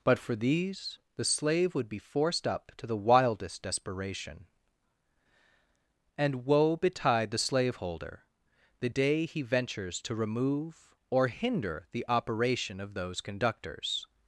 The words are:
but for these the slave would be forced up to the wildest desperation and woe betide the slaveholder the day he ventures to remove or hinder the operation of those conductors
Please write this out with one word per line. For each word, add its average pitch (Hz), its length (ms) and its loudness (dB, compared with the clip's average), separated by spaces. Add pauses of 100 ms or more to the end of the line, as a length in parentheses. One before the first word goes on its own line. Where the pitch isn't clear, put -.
but 127 160 6
for - 160 -4
these 165 640 -2 (160)
the 117 100 -4
slave 170 500 2
would 120 140 -2
be 104 100 -6
forced - 480 0
up 98 300 -2
to 127 100 -12
the 113 100 0
wildest 113 640 4
desperation 92 840 -6 (1700)
and 135 280 0
woe 151 300 6
betide 120 560 2
the 113 60 -2
slaveholder 113 880 -2 (540)
the 123 100 -2
day 139 380 0
he 156 160 -6
ventures 117 600 -2
to 120 120 -6
remove 135 760 -2 (180)
or 131 160 4
hinder 120 640 -4
the 120 180 -6
operation 117 720 0
of 101 120 -10
those 90 280 -6
conductors - 880 -6 (200)